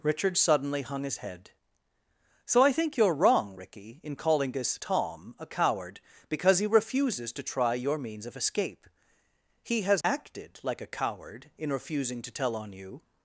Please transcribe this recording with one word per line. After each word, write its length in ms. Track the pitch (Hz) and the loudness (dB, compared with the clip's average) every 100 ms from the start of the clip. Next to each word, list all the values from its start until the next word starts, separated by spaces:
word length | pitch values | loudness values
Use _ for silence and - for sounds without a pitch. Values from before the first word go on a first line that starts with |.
Richard 340 | 151 151 196 175 | 0 0 0 2
suddenly 440 | - 147 143 143 | 4 4 2 -4
hung 220 | 131 139 | -4 -4
his 140 | 139 - | -4 -6
head. 340 | 101 90 92 _ _ _ _ _ _ _ _ _ | -8 -10 -16 _ _ _ _ _ _ _ _ _
"So 180 | - 240 | 2 6
I 80 | 277 | 6
think 260 | 269 330 - | 4 0 4
you're 160 | 208 | 2
wrong, 420 | 143 196 240 160 | 6 4 4 0
Ricky, 460 | 95 92 104 104 131 | -10 -14 -14 -14 -12
in 140 | 151 143 | -8 -2
calling 360 | 160 151 135 | 2 2 2
this 260 | 131 123 - | -2 -4 -6
Tom 540 | - 185 90 82 85 - | -2 0 0 -6 -14 -16
a 80 | 160 | -10
coward 540 | - 160 107 90 101 _ - _ | 0 2 2 -6 -14 _ -20 _
because 300 | 151 180 180 | 2 4 4
he 80 | 208 | 6
refuses 680 | 214 - 262 277 123 117 | 4 4 0 0 -2 -8
to 100 | - | -8
try 320 | 131 - 120 | -6 0 2
your 240 | 127 127 151 | 2 -2 -2
means 280 | 120 107 113 | -4 -8 -10
of 100 | 123 | -4
escape. 500 | - - 170 87 - _ _ _ _ _ _ _ | -2 -2 -4 -8 -20 _ _ _ _ _ _ _
He 200 | - 233 | -4 -2
has 200 | 190 180 | 2 2
acted 560 | 180 277 - 202 - - | 2 -2 -6 -12 -12 -6
like 200 | 131 120 | -6 -6
a 40 | 107 | -8
coward 640 | - 127 101 78 113 147 - | -4 -4 -4 -14 -16 -18 -8
in 140 | 151 | -4
refusing 500 | 135 - 151 123 123 | -4 -2 -4 -2 -6
to 100 | 113 | -10
tell 240 | - 131 110 | -4 -2 -2
on 160 | 107 | -8
you." 300 | 95 95 127 _ _ | -10 -12 -14 _ _